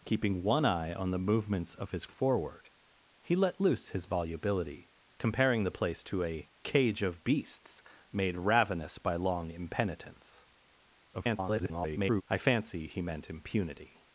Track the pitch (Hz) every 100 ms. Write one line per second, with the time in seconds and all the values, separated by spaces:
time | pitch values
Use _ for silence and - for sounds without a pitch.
0 | - 113 104 92 95 139 135 85 80 85
1 | 92 92 92 113 107 98 85 - 101 87
2 | - - 135 120 73 - - - _ -
3 | _ _ - 175 185 - 190 120 - 95
4 | - 90 82 82 101 98 78 71 - _
5 | _ _ 113 120 131 117 95 - 92 82
6 | - 95 85 80 - _ - 143 123 104
7 | 95 87 - 147 - - - - - -
8 | - 101 95 87 95 117 110 87 76 -
9 | 95 85 92 87 82 82 87 - 104 78
10 | - - - - - _ _ _ _ _
11 | _ 113 120 104 92 90 85 85 80 78
12 | 98 104 - - - 117 107 87 78 -
13 | 87 80 - 80 - 110 85 73 80 -
14 | _